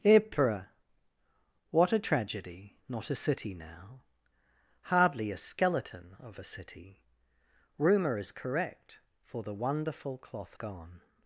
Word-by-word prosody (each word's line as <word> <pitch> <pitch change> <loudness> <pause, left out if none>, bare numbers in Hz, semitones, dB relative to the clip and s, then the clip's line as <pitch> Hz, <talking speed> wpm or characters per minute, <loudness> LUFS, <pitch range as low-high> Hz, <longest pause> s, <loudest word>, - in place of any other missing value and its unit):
Ypres! 150 - +6 1.0
What 175 +5 +5
a 220 - +5
tragedy! 100 - -3
Not 120 +3 -5
a - - 0
city 125 -6 0
now; 90 +9 -16 0.8
hardly 180 -12 +4
a 100 - -5
skeleton 95 - 0
of - - -15
a - - -11
city. 95 0 -8 0.7
Rumour 160 - +4
is 100 - -5
correct, - - -4 0.2
for 115 - -9
the 105 - -7
wonderful 140 +4 -3
Cloth 105 -7 -12
Gone. 90 -5 -12
115 Hz, 115 wpm, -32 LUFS, 95-155 Hz, 1.0 s, Ypres